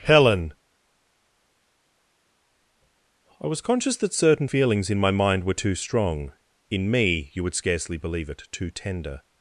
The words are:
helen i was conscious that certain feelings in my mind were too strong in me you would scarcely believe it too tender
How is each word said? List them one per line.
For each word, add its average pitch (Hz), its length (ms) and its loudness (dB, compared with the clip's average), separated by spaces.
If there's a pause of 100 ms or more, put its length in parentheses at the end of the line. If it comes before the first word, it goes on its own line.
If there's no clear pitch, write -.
helen 110 520 4 (2750)
i - 80 -8
was 156 140 -6
conscious 247 360 0
that 202 160 -2
certain 151 360 4
feelings 120 440 0
in 104 80 0
my 98 140 2
mind 98 320 2
were 92 100 -2
too 95 220 -2
strong 82 560 -2 (400)
in 98 180 -2
me 90 440 0
you 90 100 -6
would 90 120 -4
scarcely 87 420 -4
believe 82 320 -6
it - 140 -12 (100)
too 85 180 -8
tender 78 520 -10 (180)